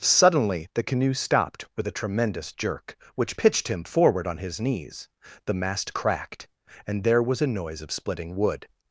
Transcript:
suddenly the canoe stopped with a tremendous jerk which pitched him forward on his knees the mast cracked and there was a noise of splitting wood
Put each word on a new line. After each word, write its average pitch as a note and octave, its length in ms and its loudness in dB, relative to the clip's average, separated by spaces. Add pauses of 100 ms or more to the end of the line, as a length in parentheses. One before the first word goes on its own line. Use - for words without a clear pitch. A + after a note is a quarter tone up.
suddenly A2 720 4
the A2+ 80 0
canoe C3 300 2
stopped - 520 0 (100)
with F2 100 -4
a G2+ 60 -2
tremendous G2+ 640 -2
jerk - 420 -6 (200)
which - 220 -2
pitched - 320 2
him F2+ 160 -2
forward F#2 440 2
on E2 100 -4
his F#2 240 -6
knees A2 480 -6 (380)
the G2+ 80 0
mast F#2 400 -4
cracked - 520 -4 (380)
and G#2 180 -4
there A#2 200 4
was B2 180 -2
a D3+ 60 2
noise E2 340 -4
of D2+ 100 -12
splitting F2 440 -6
wood F#2+ 320 0 (240)